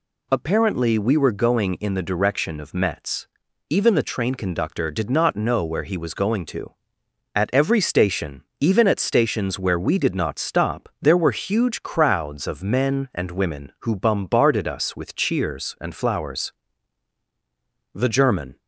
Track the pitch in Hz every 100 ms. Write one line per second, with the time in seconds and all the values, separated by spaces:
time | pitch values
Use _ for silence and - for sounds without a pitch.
0 | _ _ _ 131 - 214 220 - 120 110
1 | 104 151 135 101 117 120 98 90 104 95
2 | 87 87 98 - - 76 73 90 92 -
3 | - - - _ _ _ _ 175 214 185
4 | - - 120 131 98 85 80 - 80 78
5 | 104 139 165 101 110 117 82 80 76 90
6 | 80 - 101 110 82 69 - _ _ _
7 | _ _ _ 104 107 135 156 226 - -
8 | 104 - 76 69 _ _ 156 190 214 -
9 | - - 113 113 98 92 92 87 101 185
10 | 135 92 80 - - 175 131 78 - _
11 | 143 180 160 - - 214 247 - - -
12 | 147 90 73 73 - 76 95 127 139 135
13 | 135 - 90 90 92 71 71 _ 113 101
14 | 113 104 95 117 147 117 78 67 - -
15 | - - - 165 90 67 - - 85 -
16 | 120 98 73 69 - _ _ _ _ _
17 | _ _ _ _ _ _ _ _ _ 95
18 | 120 120 135 95 65 -